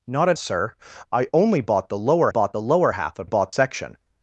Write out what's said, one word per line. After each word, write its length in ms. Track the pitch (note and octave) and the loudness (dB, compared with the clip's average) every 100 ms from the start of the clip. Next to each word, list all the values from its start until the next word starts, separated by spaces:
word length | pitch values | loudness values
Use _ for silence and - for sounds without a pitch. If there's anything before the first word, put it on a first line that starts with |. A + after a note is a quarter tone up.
| - | -4
"Not 220 | C3+ F3+ | 0 0
at 100 | |
sir; 400 | E3 - F#2 A2 _ - - - | 0 -2 -4 -4 _ -20 -20 -4
I 160 | A#2+ B2+ | -2 2
only 280 | D#3 A3 F3+ | 2 4 2
bought 280 | A2 G2 - | 0 -2 -2
the 100 | G#2 | -4
lower 340 | A2 E3+ B2+ | 0 2 2
bought 260 | A2 G2+ | 2 -2
the 100 | G#2+ | -2
lower 320 | A2 E3+ D3 | 0 2 2
half 260 | G2+ D2+ - | 0 -8 -8
of 120 | |
bought 280 | E2+ G#2+ F#2 | -2 -2 0
section. 460 | - C3 - B1 - _ _ | 0 -2 -2 -14 -16 _ _